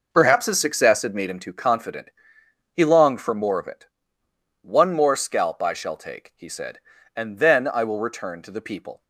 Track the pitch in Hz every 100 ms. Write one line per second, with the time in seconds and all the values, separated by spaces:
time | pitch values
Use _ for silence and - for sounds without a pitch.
0 | _ 170 131 135 - 196 147 - 120 104
1 | 120 101 95 92 - - 131 113 - 73
2 | - _ _ _ _ _ _ - 156 165
3 | 151 120 - 107 104 92 - - _ _
4 | _ _ _ _ _ _ - 120 180 165
5 | 147 135 - 110 85 - 87 85 87 78
6 | - 60 _ _ 82 - 65 - _ _
7 | _ - 113 101 156 139 135 120 113 107
8 | 117 - 98 85 87 101 - 95 - -